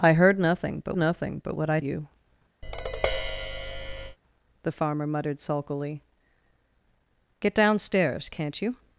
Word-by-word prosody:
"I 165 -1 +10
heard 185 +4 +8
nothing 175 0 +1
but - - -4
nothing 165 0 0
but - - -6
what 155 0 -1
I 155 0 +4
you," 150 0 -4 2.6
the 165 - -1
farmer 150 -1 -1
muttered 150 -1 -2
sulkily. 145 0 -4 1.4
"Get 205 -1 +1
downstairs, 210 -5 +4
can't 150 -1 -5
you?" 235 +5 -2
155 Hz, 115 wpm, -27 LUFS, 150-180 Hz, 2.6 s, I